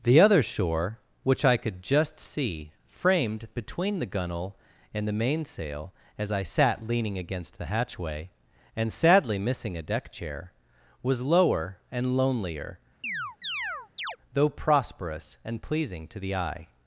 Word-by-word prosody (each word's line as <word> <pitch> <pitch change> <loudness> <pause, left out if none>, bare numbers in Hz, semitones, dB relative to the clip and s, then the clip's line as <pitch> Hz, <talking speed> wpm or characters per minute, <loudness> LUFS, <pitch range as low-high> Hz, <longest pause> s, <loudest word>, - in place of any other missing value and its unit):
The 125 +6 +9
other 200 -3 +9
shore, 90 -1 -1 0.2
which 135 +2 +3
I 125 -2 +7
could 95 -6 -6
just 150 +8 +2
see, 80 - -2 0.2
framed 115 - +1
between 180 - -3
the - - -2
gunwale 90 0 -4 0.4
and 105 0 -2
the 105 - -1
mainsail, 105 - -2 0.2
as 105 0 -3
I 100 -1 +1
sat 95 +4 +2
leaning 115 -5 -1
against 90 -1 -7
the 85 - -6
hatchway, 90 -6 -3 0.5
and 110 0 0
sadly 165 - +6
missing 100 -4 -2
a 80 - -7
deck - - -3
chair, 75 +4 -8 0.5
was 130 -1 +1
lower 130 - +3
and 125 +1 0
lonelier, 110 - -1 1.5
though 145 +2 +4
prosperous 90 - 0
and 115 0 -6
pleasing 125 - -3
to 105 - -9
the 95 0 -4
eye. 90 -2 -4
110 Hz, 140 wpm, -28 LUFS, 90-135 Hz, 1.5 s, The